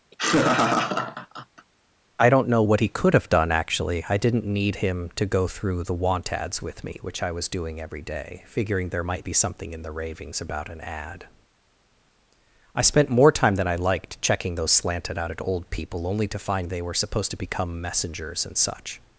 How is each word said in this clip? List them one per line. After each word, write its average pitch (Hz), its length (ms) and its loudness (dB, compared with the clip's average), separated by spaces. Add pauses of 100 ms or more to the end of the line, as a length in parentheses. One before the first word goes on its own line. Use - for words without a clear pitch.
(2250)
I 120 120 8
don't 131 200 6
know 117 140 6
what 107 200 4
he 107 80 2
could 185 260 2
have - 160 4
done, 82 200 4
actually. 82 580 0
I 101 100 2
didn't 117 260 2
need 101 320 0
him 90 400 -2
to 107 100 0
go 95 220 2
through 90 360 -2
the 92 100 -2
want 90 400 0
ads - 280 -4
with - 220 -10
me, 95 180 -8
which 98 220 -6
I 87 80 -2
was 85 160 -6
doing 80 320 -4
every 80 220 -10
day, 80 460 -10
figuring 98 420 -2
there 85 140 -2
might 90 200 -4
be 90 80 -6
something 87 400 -4
in 80 100 -10
the 80 100 -10
ravings 80 500 -8
about 78 280 -8
an 82 120 -12
ad. 80 440 -10 (1500)
I 131 60 2
spent 147 280 4
more 135 220 8
time 107 240 4
than 90 120 2
I 87 80 2
liked 90 460 -2
checking 98 340 0
those 82 160 0
slanted 87 460 0
out 82 140 -4
at 82 120 -8
old 92 280 -2
people, 85 380 -4
only 104 200 0
to 101 120 -6
find 95 300 -2
they 87 120 -4
were 85 120 -6
supposed - 380 0
to - 60 -4
become 87 440 -4
messengers 82 640 -4
and - 120 -6
such. - 420 -4 (180)